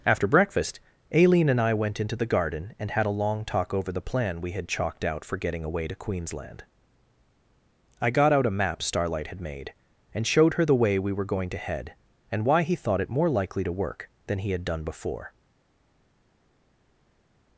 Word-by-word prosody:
After - - +4
breakfast - - +3 0.3
Aileen 175 -1 +7
and 125 -2 +4
I 115 0 +3
went 105 -1 -2
into 110 +1 -2
the 115 +1 -1
garden 85 -1 -1
and 105 -1 -5
had 110 0 +1
a 100 0 -1
long 105 +1 -1
talk 90 -4 -2
over 95 -1 -2
the 95 0 -5
plan 105 -9 -2
we 90 +1 -6
had 90 -1 -7
chalked - - -3
out - - -3
for - - -5
getting 85 -1 -4
away 80 +1 -4
to 95 - -7
Queensland. 85 - -8 1.4
I 120 - +2
got 145 +4 +5
out 140 -3 +5
a 120 - +2
map 95 -4 -1
Starlight 80 -3 -1
had 90 - -12
made 70 -5 -10 0.4
and 110 +2 -3
showed 155 +6 +6
her 170 - +2
the 145 -3 +6
way 110 -6 +3
we 100 +1 -1
were 100 0 -3
going 95 -2 -3
to - - -6
head, - - -7 0.4
and 105 +3 -2
why 155 +6 +5
he 180 +1 0
thought 95 -8 0
it - - -4
more 155 +9 +2
likely 100 - -1
to 90 - -3
work 95 +1 -6 0.2
than 105 - -2
he 100 0 -3
had 90 -1 -3
done 80 -2 -4
before. 80 0 -8
100 Hz, 200 wpm, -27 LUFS, 90-115 Hz, 1.4 s, Aileen